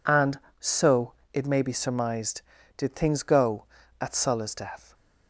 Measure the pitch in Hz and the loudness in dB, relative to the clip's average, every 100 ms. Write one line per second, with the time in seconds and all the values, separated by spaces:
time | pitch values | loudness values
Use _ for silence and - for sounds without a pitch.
0 | - 147 139 143 _ _ - - 165 123 | 4 4 4 0 _ _ -6 2 4 4
1 | 120 _ _ 143 135 139 131 120 139 123 | 0 _ _ -6 0 0 0 -4 -4 -2
2 | 117 113 107 - _ _ _ - 139 - | -2 -4 -6 -10 _ _ _ -6 -6 0
3 | 160 147 - 147 120 107 _ - _ _ | 0 0 4 4 4 -2 _ -20 _ _
4 | 127 - 139 117 107 - 104 - - _ | -6 -2 -2 -2 -4 -10 -12 -14 -20 _
5 | _ _ | _ _